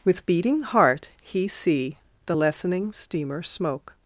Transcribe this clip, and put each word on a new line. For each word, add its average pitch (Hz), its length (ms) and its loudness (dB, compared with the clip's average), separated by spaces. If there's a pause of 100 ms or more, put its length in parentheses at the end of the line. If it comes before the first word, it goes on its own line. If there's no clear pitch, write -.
With 180 220 0
beating 220 380 2
heart 156 460 4 (120)
he 190 260 -4
see 143 500 -2 (280)
The 170 100 -2
lessening 180 600 0
steamer 147 500 -6
smoke. 147 540 -6 (120)